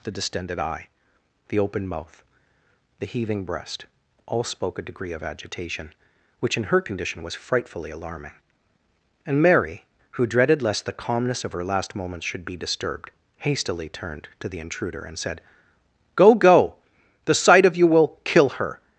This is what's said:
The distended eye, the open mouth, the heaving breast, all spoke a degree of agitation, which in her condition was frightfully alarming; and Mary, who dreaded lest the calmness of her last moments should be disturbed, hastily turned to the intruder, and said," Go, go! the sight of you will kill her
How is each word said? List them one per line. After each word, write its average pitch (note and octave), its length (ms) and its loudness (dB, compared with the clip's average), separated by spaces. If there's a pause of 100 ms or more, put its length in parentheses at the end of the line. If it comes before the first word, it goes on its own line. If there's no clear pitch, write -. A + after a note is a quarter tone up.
The A2 80 -8
distended F#2 460 -6
eye, D#2+ 300 -6 (600)
the G#2 100 0
open G2+ 280 -2
mouth, D#2+ 360 -10 (760)
the - 60 -6
heaving G#2+ 380 -4
breast, E2+ 420 -10 (400)
all A#2 180 -4
spoke - 360 -6
a F#2 80 -12
degree F2+ 240 -10
of D#2+ 100 -8
agitation, D#2+ 720 -10 (480)
which - 180 -2
in A#2 80 -2
her F#3 160 2
condition F2 420 -8
was E2 120 -10
frightfully - 560 -4
alarming; D#2 420 -12 (920)
and C#3+ 160 0
Mary, A2+ 420 2 (280)
who B2 140 0
dreaded B2+ 360 2
lest G#2 240 -2
the A2+ 80 -6
calmness A#2+ 500 -2
of F#2 80 -8
her F2 140 -6
last F#2+ 300 -4
moments F2+ 300 -8
should F2+ 200 -8
be F2+ 100 -8
disturbed, E2+ 560 -8 (280)
hastily F2 500 -4
turned D2+ 400 -12 (100)
to G#2+ 80 -8
the F2+ 120 -8
intruder, D#2+ 440 -8
and D#2+ 140 -14
said," E2 240 -8 (760)
Go, G#3 180 8
go! F3+ 420 6 (500)
the D#3 80 2
sight F#3+ 320 8
of E3+ 100 4
you F3 100 6
will D#3+ 380 4
kill D3 320 6
her E2 240 -6 (200)